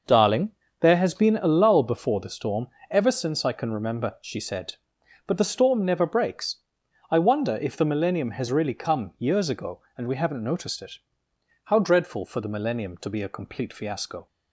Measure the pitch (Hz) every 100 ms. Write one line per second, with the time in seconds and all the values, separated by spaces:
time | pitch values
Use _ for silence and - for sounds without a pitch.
0 | - 120 107 113 214 _ _ _ 165 175
1 | 185 - 214 214 175 156 220 180 117 117
2 | - 104 95 - 113 104 123 _ - 196
3 | 226 240 165 151 131 - 117 107 110 117
4 | 117 - - 101 - 95 87 - _ _
5 | _ _ - 185 208 - 254 247 185 -
6 | 170 240 131 - - - _ _ _ _
7 | _ 165 180 285 208 107 143 - 156 147
8 | 175 175 123 107 120 139 151 113 - 151
9 | 95 _ 123 196 170 127 92 90 _ -
10 | 120 131 160 139 110 175 - - 95 -
11 | _ _ _ _ _ _ - 214 175 175
12 | 170 - 92 123 104 104 110 120 98 90
13 | 104 107 98 - 98 - 110 - 104 101
14 | - 87 - _ _